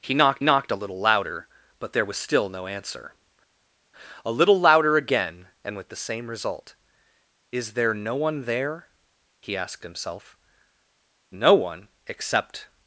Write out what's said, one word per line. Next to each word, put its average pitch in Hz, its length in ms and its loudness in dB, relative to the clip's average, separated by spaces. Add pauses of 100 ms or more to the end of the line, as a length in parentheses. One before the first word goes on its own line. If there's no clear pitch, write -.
He - 120 -6
knocked 139 300 4
knocked 143 300 2
a 110 60 0
little 98 240 -8
louder, 95 480 2 (320)
but - 140 -10
there 113 100 2
was 98 140 -6
still 113 320 0
no 92 160 -10
answer. 95 480 -12 (1080)
A 113 80 -2
little 180 280 4
louder 156 360 6
again, 92 520 -2 (160)
and 104 120 -8
with 95 120 -10
the - 80 -16
same 117 340 -8
result. 107 460 -8 (760)
"Is 113 220 -6
there 117 220 0
no 107 180 -6
one 147 300 -4
there?" 135 460 -4 (520)
he 98 160 -6
asked - 240 -8
himself. 90 560 -14 (960)
"No 120 240 6
one, 90 320 -4 (180)
except - 600 -4 (180)